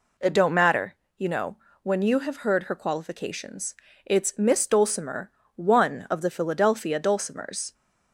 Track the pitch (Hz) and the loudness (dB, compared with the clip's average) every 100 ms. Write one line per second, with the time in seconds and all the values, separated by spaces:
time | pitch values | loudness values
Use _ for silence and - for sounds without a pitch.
0 | _ _ 185 175 180 175 175 - 95 _ | _ _ 0 2 2 4 4 2 -4 _
1 | _ _ 190 151 87 - _ _ 190 190 | _ _ -4 -2 -4 -8 _ _ -4 0
2 | 202 262 277 269 226 190 185 175 165 156 | 2 2 -2 -6 0 0 -2 -6 -4 -6
3 | 160 170 - - - 190 - - _ _ | -6 -10 -8 -10 -12 -10 -12 -12 _ _
4 | - 196 - - 208 392 - 214 214 - | 0 0 0 0 2 2 2 4 4 0
5 | 147 - - _ _ - 175 233 165 139 | -6 -8 -10 _ _ -4 4 4 4 -2
6 | - 165 175 - 165 160 208 220 160 151 | -6 -2 -2 -2 -4 2 2 2 -2 -2
7 | 196 202 - - - - - _ _ _ | 0 -2 -4 -10 -12 -10 -10 _ _ _
8 | _ | _